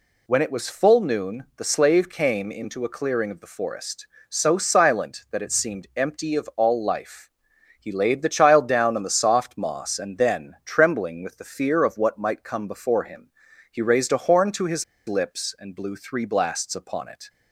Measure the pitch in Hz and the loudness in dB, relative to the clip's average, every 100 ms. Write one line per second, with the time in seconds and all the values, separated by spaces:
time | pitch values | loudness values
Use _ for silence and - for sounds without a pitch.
0 | _ _ - 127 151 127 - - 196 233 | _ _ 0 0 0 -4 -8 2 6 6
1 | 175 110 95 113 - - 113 - 147 170 | 4 -2 -2 -8 -16 -10 -4 4 6 6
2 | 180 - 143 104 98 104 110 127 120 - | 2 -2 0 0 -4 -8 -10 -6 -8 -4
3 | 139 123 104 92 - - 90 - - - | -2 -2 -2 -6 -14 -8 -8 -6 -12 -14
4 | - _ _ - 156 185 - 196 165 110 | -18 _ _ -2 0 0 2 4 4 2
5 | 76 - _ 104 - - 120 98 87 - | -4 -10 _ -8 -4 -4 -4 -8 -8 -4
6 | 139 151 156 151 - - 113 120 104 85 | -4 -4 -4 -4 -4 0 2 2 -2 -4
7 | - - - _ _ _ _ _ 110 95 | -8 -20 -20 _ _ _ _ _ -8 0
8 | 107 135 156 - 151 151 123 123 117 113 | 0 2 -2 4 6 6 4 2 2 0
9 | 95 - 110 120 - - 87 71 - - | -2 0 2 2 0 -6 -6 -6 -8 -8
10 | 101 92 123 90 71 - - - 160 143 | -8 0 0 0 -8 -20 -4 4 4 4
11 | 87 85 92 _ - - 135 165 123 107 | -6 -8 -12 _ -16 -6 -2 2 0 2
12 | 107 - 104 110 - 113 104 95 - 113 | -2 0 -6 -6 -8 -8 -8 -8 0 0
13 | 85 80 _ _ _ - _ - 110 123 | 0 -14 _ _ _ -20 _ -4 2 2
14 | 127 135 - 175 202 202 180 160 - _ | 2 0 4 4 4 -2 -4 -4 -8 _
15 | - 98 87 - - - 101 90 98 101 | -4 -2 -4 -6 -10 -12 -16 -10 -10 -10
16 | - 127 110 101 85 80 - - - 85 | -8 -8 -2 -2 -2 -4 -8 -10 -8 -12
17 | 62 - - _ _ | -12 -18 -20 _ _